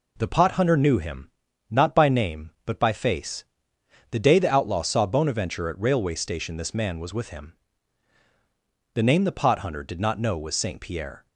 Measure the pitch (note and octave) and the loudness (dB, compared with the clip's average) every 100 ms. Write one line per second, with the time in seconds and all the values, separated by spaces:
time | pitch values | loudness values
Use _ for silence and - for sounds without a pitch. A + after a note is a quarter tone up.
0 | _ - A2 D#3 F3+ - F3 D#3+ D3 A2+ | _ -8 -2 2 2 4 4 4 4 2
1 | D#2 C2+ C#2+ _ _ _ _ A#2 D3+ E3 | 0 -10 -14 _ _ _ _ 2 4 6
2 | D3 B2+ F#2+ D#2 E2 _ - A2 A2+ G#2 | 4 4 0 -4 -14 _ -8 0 0 0
3 | B2+ E2 - - _ _ _ _ _ _ | -2 -2 -6 -12 _ _ _ _ _ _
4 | _ A#2 A#2 F3+ F3 C#3 - F#2 - B2 | _ 2 4 6 4 2 2 -4 0 0
5 | G#2 B2+ D#3 A2 F2+ - E2+ E2+ A2+ C#3 | 2 2 0 -2 -4 -4 -6 -2 -2 0
6 | F#2 D#2+ - E2+ - E2 E2 A2+ G#2 E2 | -2 -4 -6 -6 -6 -8 -6 -4 -4 -4
7 | F2 G#2 A#2 D2+ D2+ _ _ _ _ _ | -6 -8 -8 -12 -16 _ _ _ _ _
8 | _ _ _ _ _ _ _ _ _ A2+ | _ _ _ _ _ _ _ _ _ 0
9 | A2+ E3 G3 - C3+ G#2 F2 D2+ C#2 E2+ | 2 4 2 0 0 0 -4 -8 -8 -4
10 | G#2+ G#2+ A2+ E2+ D#2 - G2 - - E2+ | -2 -2 -2 -2 -4 -4 -6 -8 -8 -8
11 | C#2+ B1+ _ | -8 -12 _